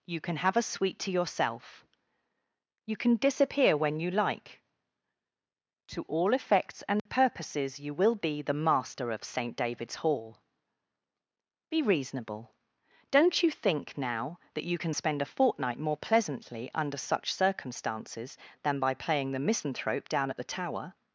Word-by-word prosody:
You 170 -3 -5
can 170 0 -3
have 190 +7 +2
a - - +7
suite 195 -4 -2
to 195 - -2
yourself. 180 -1 -2 1.0
You 220 -1 -4
can 240 -1 +4
disappear 275 - +4
when 150 0 0
you 170 +2 -1
like. 200 +2 -1 1.3
To - - -6
all 175 +7 +1
effects 210 -7 +2
and 210 +1 0
purposes 150 - +1
you 145 0 -7
will 210 +9 +4
be 155 -8 -2
the 145 0 -1
master 140 -5 +1
of 110 - -5
Saint 120 -2 -4
David's 120 -1 -3
Hall. 115 -8 -2 1.3
Be 320 -1 +2
reasonable. 130 - -1 0.6
Don't 335 +6 +6
you 335 - +6
think, 185 - -1
now, 130 +5 -3
that - - -4
you 175 0 -2
can 160 -1 -2
spend 150 -1 -1
a 140 - -4
fortnight 145 - +1
more 150 -1 -1
pleasantly 145 - 0
under 145 -3 -2
such - - -1
circumstances 125 - -2 0.3
than 140 -2 +1
by 130 0 +2
playing 140 -2 -1
the 130 - -2
misanthrope 145 - -1
down - - +1
at - - -5
the - - -7
Tower?" - - -6
155 Hz, 150 wpm, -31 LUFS, 135-200 Hz, 1.3 s, a